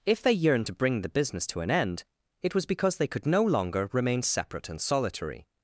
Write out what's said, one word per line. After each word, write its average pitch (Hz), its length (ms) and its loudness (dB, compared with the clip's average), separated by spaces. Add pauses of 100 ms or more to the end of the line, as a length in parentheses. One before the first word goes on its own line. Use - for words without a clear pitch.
If 220 200 0
they 262 80 4
yearned 156 360 4
to 101 40 -6
bring 127 300 0
the 85 80 -6
business 107 380 -2
to - 120 -6
an 85 100 -2
end, 117 360 -2 (360)
it 180 140 -2
was 185 100 0
because 190 300 0
they 147 120 0
could - 180 -6
no 185 180 4
longer 98 480 2
remain 123 300 0
separate - 480 -4
and 80 100 -8
solitary. 87 720 -4 (140)